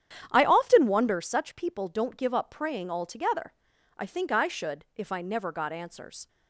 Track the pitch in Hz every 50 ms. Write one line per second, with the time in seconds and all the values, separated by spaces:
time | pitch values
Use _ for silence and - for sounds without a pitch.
0 | _ _ - - - - - 247 285 - 330 453 539 - 508 453 285 208 196 214
1 | 247 226 196 170 - - - 262 311 - - - 349 339 _ 202 196 175 165 214
2 | 233 254 - - 262 247 247 220 - _ - - 294 311 294 202 180 180 170 175
3 | 175 - - 226 320 427 466 - - - _ _ _ _ _ _ _ _ _ -
4 | 208 - - 359 370 - 214 214 277 349 - - 180 156 143 147 - _ _ -
5 | 202 - 190 180 175 185 214 226 196 175 156 170 156 151 160 165 175 175 - -
6 | - - - - - _ _ _ _